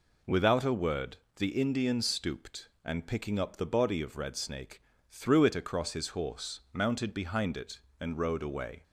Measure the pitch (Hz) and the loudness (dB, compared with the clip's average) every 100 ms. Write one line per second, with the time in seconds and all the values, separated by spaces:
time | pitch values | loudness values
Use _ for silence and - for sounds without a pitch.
0 | _ _ - 92 107 123 131 117 85 71 | _ _ 2 6 6 6 2 2 2 0
1 | 65 - _ - 196 127 135 131 127 123 | -4 -10 _ -2 0 2 2 2 2 2
2 | - - 85 67 - - - _ - 82 | 0 -2 -4 -4 -10 -16 -16 _ -4 -4
3 | - 113 - 101 90 - 85 117 123 92 | -2 -4 -2 -2 -2 -2 0 2 2 0
4 | 73 - 69 67 - 69 64 - _ _ | -4 -6 -6 -6 -6 -8 -10 -18 _ _
5 | _ - - 151 135 90 - 90 82 80 | _ -8 4 6 6 4 -4 -4 -2 -6
6 | - 90 76 - - - _ 87 107 117 | -6 -4 -6 -6 -10 -10 _ -2 0 0
7 | 117 - 87 110 101 69 - - _ _ | -2 -4 -2 -2 -2 -4 -8 -16 _ _
8 | 85 78 82 82 73 69 60 80 _ | -6 -2 0 0 -2 -4 -6 -10 _